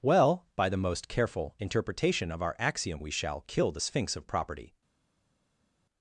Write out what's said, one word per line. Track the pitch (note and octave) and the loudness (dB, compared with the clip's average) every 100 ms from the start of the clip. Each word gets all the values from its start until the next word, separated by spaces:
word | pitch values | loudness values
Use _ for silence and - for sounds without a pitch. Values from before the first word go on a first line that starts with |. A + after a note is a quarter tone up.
Well! | B2 F3+ C#3+ F3+ _ | 6 6 6 4 _
by | - F#2+ | 0 0
the | F#2+ | 2
most | F#2 E2+ - | 0 0 -2
careful | - A#2 F#2+ C#2+ - | 0 0 0 -6 -6
interpretation | G2 A#2 G#2+ F#2+ E3+ F3+ F2 | -2 0 0 0 0 0 -4
of | E2 | -2
our | E2+ - | -4 0
axiom | B2+ - G2 D#2 | -2 -2 -6 -6
we | D2+ | -6
shall | - D#2 D2 - | -4 -4 -6 -4
kill | - B2 | 0 0
the | D#2+ | 0
sphinx | - D3 F#2+ | -4 -2 -2
of | - - | -6 -4
property. | F2+ D#2 C#2+ A1+ _ _ _ _ _ _ _ _ _ _ _ _ _ | -4 -4 -8 -12 _ _ _ _ _ _ _ _ _ _ _ _ _